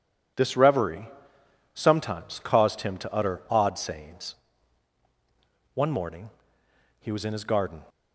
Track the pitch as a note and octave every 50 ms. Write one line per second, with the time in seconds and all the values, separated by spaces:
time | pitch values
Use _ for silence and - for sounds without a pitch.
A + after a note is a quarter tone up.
0 | _ _ _ _ _ _ _ - C3 - - B2 C3 C#3+ C#3+ C3+ G#2+ F2 D#2+ F2+
1 | A2 - - - - - _ _ _ _ _ _ _ _ _ - - D#3+ D#3 D#3+
2 | - - F2+ E2+ E2 - - - - - - A2+ G#2+ G#2 - - - G#2 F#2+ F2+
3 | - - - G#2+ G2+ G2 F2+ F2 - - A#2 A2 G2+ G2+ F2+ - - - E2 D#2
4 | D2 D#2 D#2 E2+ - - - _ _ _ _ _ _ _ _ _ _ _ _ _
5 | _ _ _ _ _ _ _ _ _ _ _ _ _ _ _ B2+ C#3+ D#3+ D3 G#2
6 | F2 E2 E2 F2 G#2 A2 - _ _ _ _ _ _ _ _ _ _ _ _ _
7 | _ A#2+ G#2+ G#2 G#2 A2 G#2+ G#2+ G2+ - A2 G2+ F#2+ F2 E2 D#2 D2+ - _ _
8 | _ _